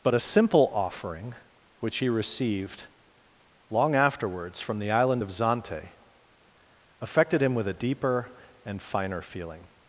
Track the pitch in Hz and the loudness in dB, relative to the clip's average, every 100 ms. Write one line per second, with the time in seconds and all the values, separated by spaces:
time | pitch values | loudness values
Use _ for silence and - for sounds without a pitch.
0 | 131 120 - 208 226 165 131 107 92 - | 4 2 4 4 6 6 4 2 -2 -4
1 | 95 80 117 - - _ _ _ 113 - | -8 -8 -12 -14 -20 _ _ _ -6 -2
2 | 127 113 104 - 120 98 98 - - _ | 0 0 -2 -2 -2 -2 -6 -12 -20 _
3 | _ _ _ _ _ _ _ 110 151 139 | _ _ _ _ _ _ _ 2 4 4
4 | 143 - 107 90 87 - - 107 104 110 | 2 2 -6 -6 -8 -10 -6 -4 0 2
5 | 127 123 101 92 113 120 - 78 92 - | 2 2 -2 -2 0 0 -4 -10 -12 -20
6 | - _ _ _ _ _ _ _ _ _ | -20 _ _ _ _ _ _ _ _ _
7 | 113 156 160 165 135 123 98 90 120 135 | 0 2 4 4 2 2 -2 -2 -4 -2
8 | 135 123 120 - - - 113 101 - 101 | 0 -2 -4 -18 -20 -16 -10 -10 -4 -4
9 | 95 90 - 95 85 80 90 _ | -2 -6 -8 -10 -10 -12 -20 _